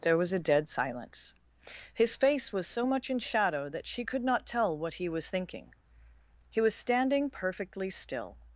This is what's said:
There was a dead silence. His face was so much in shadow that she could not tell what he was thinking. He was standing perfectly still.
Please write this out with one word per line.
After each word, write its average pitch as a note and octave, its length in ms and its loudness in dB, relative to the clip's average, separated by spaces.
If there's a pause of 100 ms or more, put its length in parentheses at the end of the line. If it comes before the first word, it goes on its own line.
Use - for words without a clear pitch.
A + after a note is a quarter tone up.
There E3 160 4
was F3 160 2
a F#3+ 60 0
dead D3+ 280 4
silence. - 680 -4 (580)
His A3+ 220 4
face C#4 360 2
was F#3+ 160 -2
so A#3+ 200 0
much C4 240 0
in B3+ 100 0
shadow F3 500 0
that D#3 160 -6
she - 200 -4
could A#3+ 180 -2
not B3+ 240 0
tell G3+ 300 0
what D#3+ 160 -4
he F3+ 160 -4
was D#3+ 200 -2
thinking. F3+ 460 -6 (800)
He A3 100 0
was A3 140 4
standing C4+ 560 2
perfectly F#3+ 580 -4
still. A2+ 480 -6 (180)